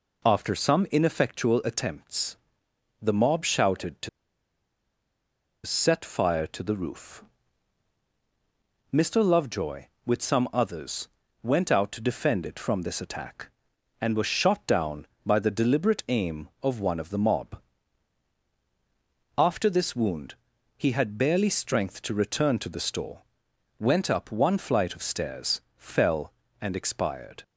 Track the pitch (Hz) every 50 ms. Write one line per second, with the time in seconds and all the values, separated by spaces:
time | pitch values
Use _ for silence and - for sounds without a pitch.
0 | _ _ _ _ _ 117 104 98 - - 98 - - - 139 175 196 - - 156
1 | 160 160 - - 135 120 - - - 117 113 - - 117 - - - 101 76 69
2 | _ _ - - - - - _ _ _ _ _ _ _ _ _ _ _ _ _
3 | 110 107 101 104 117 135 156 165 - - - - 113 98 95 - - 87 76 _
4 | - - _ _ _ _ _ _ _ _ _ _ _ _ _ _ _ _ _ _
5 | _ _ _ _ _ _ _ _ _ _ _ _ - - - - - 165 165 -
6 | - - - - 98 87 85 80 82 - - - 92 98 107 98 87 73 - -
7 | - - - - - _ _ _ _ _ _ _ _ _ _ _ _ _ _ _
8 | _ _ _ _ _ _ _ _ _ _ _ _ _ _ _ _ _ _ - 143
9 | 160 - - 226 214 185 170 170 151 120 - 104 85 76 69 69 67 _ _ _
10 | _ 120 120 - - - 147 127 123 - - 123 117 98 90 78 71 - - -
11 | - _ _ _ _ _ _ _ - 113 135 170 190 - 135 98 101 - - -
12 | 110 123 120 - - 156 120 92 80 78 - - - - 110 92 85 87 - -
13 | 92 - - - 67 60 - - - - _ _ _ _ _ _ _ _ _ _
14 | 117 113 113 107 104 - - - - - 208 - _ - 113 90 80 78 76 73
15 | - _ _ _ _ 107 107 107 98 107 101 113 113 120 131 156 170 214 214 -
16 | - - 127 113 95 85 80 78 76 - _ _ - 135 127 110 98 92 85 82
17 | 80 85 98 101 104 110 95 69 60 _ - - _ _ _ _ _ _ _ _
18 | _ _ _ _ _ _ _ _ _ _ _ _ _ _ _ _ _ _ _ _
19 | _ _ _ _ _ _ _ - 151 175 - - - 214 170 - - - - 120
20 | 113 104 87 76 69 - - _ _ _ _ _ _ _ _ _ - 139 120 139
21 | 127 104 104 107 127 147 170 185 208 208 - - - - 131 113 98 92 - -
22 | - - 107 104 101 - - - 151 147 120 107 - 92 82 85 - - - 87
23 | - - - - _ _ _ _ _ _ _ _ _ _ _ _ 107 120 151 190
24 | 185 - 117 90 - - 113 107 135 170 196 190 - - 131 107 92 87 - 87
25 | - - - - 80 69 65 65 62 - - - _ _ _ _ - - - -
26 | 113 87 82 78 76 - _ _ _ _ _ _ 104 101 90 92 - - - -
27 | 92 78 69 65 60 52 - - - _ _